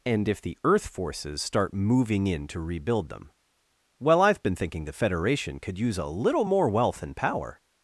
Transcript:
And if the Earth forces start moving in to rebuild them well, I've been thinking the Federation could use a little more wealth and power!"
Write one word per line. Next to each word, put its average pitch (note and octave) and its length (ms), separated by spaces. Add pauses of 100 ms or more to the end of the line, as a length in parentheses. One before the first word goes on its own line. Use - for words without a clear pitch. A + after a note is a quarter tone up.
And G#2+ 220
if G2+ 140
the F2 220
Earth G3 240
forces D2 540
start - 320
moving G#2 520
in D#2 220
to F2+ 120
rebuild E2+ 500
them - 220 (680)
well, D#3+ 240
I've G#3 180
been F#2 140
thinking E2+ 300
the D2 80
Federation F#2 680
could F#2 180
use G#2+ 220
a D2 80
little F#3 380
more F#3+ 260
wealth G#2 340
and G#2 100
power!" C3 460 (240)